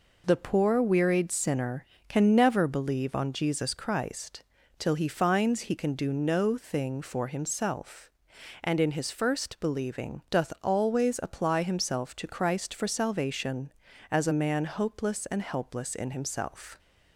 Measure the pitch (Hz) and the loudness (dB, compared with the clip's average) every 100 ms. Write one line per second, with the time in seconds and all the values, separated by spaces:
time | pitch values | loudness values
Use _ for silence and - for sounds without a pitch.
0 | _ _ 180 175 - 196 202 233 233 185 | _ _ 0 0 2 2 4 4 4 4
1 | 180 180 175 - - 131 123 131 - - | 4 2 0 -2 0 0 -2 -4 -10 -20
2 | _ 214 208 220 254 226 160 143 139 131 | _ 4 6 8 6 6 2 0 0 -2
3 | 131 135 139 131 151 147 127 - - 190 | 0 -2 -2 0 -2 0 -4 -6 -4 -2
4 | - - - - _ _ _ _ 175 151 | -4 -8 -14 -16 _ _ _ _ 0 0
5 | 156 - 175 190 220 233 - 160 151 135 | -2 2 4 4 2 0 -2 -2 -2 -2
6 | 139 139 151 170 208 240 - 151 131 131 | -2 0 2 2 2 0 -2 -2 -2 -4
7 | - 127 123 139 151 - 208 113 - - | -6 -4 -4 -4 -6 -2 -2 -4 -10 -20
8 | - _ _ - - - - 165 156 147 | -20 _ _ -20 -20 -8 -2 2 2 0
9 | - - 226 277 - - 160 135 127 - | -6 -2 0 0 -6 -4 -2 -2 -4 -6
10 | 123 143 _ 180 156 - - 196 220 240 | -8 -10 _ 0 0 -4 0 2 2 2
11 | 247 247 - - 165 160 175 180 - 127 | 2 0 -8 -2 0 2 0 -2 -2 -2
12 | 127 - - - 175 185 - - 208 - | -4 -8 -12 -2 0 0 -6 -6 -4 0
13 | 226 196 135 - 135 131 139 _ - - | 0 0 -2 -2 -4 -4 -8 _ -20 -20
14 | - 156 160 151 151 151 151 - 214 - | -2 0 2 2 2 0 -2 -2 -4 -2
15 | 214 208 - 202 - 135 123 123 127 - | -4 -4 -4 -6 -2 -4 -4 -6 -6 -6
16 | 127 131 139 - - - - - _ _ | -4 -4 -6 -4 -6 -8 -18 -20 _ _
17 | _ | _